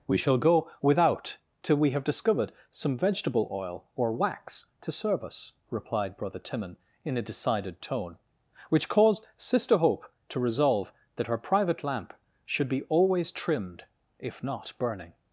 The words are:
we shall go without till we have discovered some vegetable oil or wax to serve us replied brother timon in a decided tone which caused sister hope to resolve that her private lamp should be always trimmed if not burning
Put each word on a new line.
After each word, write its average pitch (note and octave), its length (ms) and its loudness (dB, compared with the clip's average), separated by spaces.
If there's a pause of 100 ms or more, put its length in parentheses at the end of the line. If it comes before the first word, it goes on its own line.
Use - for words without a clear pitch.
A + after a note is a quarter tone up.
we F#2+ 100 2
shall C3 200 2
go D#3+ 320 4 (120)
without C#3+ 560 2 (240)
till D3+ 140 2
we D3 160 2
have C#3 140 -2
discovered C#3 480 0 (180)
some C3+ 260 -2
vegetable C#3 540 0
oil F#2+ 340 -6 (100)
or A#2 180 0
wax - 540 -4 (140)
to - 100 -6
serve G3+ 320 -2
us - 280 -10 (180)
replied G#2 460 -4
brother F#2+ 240 -8
timon G2 380 -8 (260)
in C3 140 -4
a A#2+ 40 -2
decided G#2+ 600 -4
tone F2+ 360 -8 (520)
which D#3 180 2
caused G#3+ 380 4 (100)
sister - 420 2
hope D3+ 320 2 (200)
to - 100 -4
resolve A#2+ 540 0 (240)
that A#2 100 -2
her A#2 100 -2
private F#3 460 0
lamp B2+ 300 -6 (320)
should - 240 -2
be C3 140 -2
always F3+ 480 2
trimmed F#2+ 520 -4 (360)
if - 240 -8
not - 360 -6
burning G2 340 -4 (200)